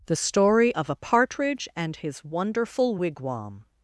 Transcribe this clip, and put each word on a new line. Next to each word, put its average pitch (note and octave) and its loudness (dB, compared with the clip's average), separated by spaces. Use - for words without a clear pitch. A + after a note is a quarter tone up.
The E3 2
Story G#3 4
of D#3 -2
a C#3 -2
Partridge C4 0
and D#3+ -4
his - -8
Wonderful G#3+ -2
Wigwam. B2+ -6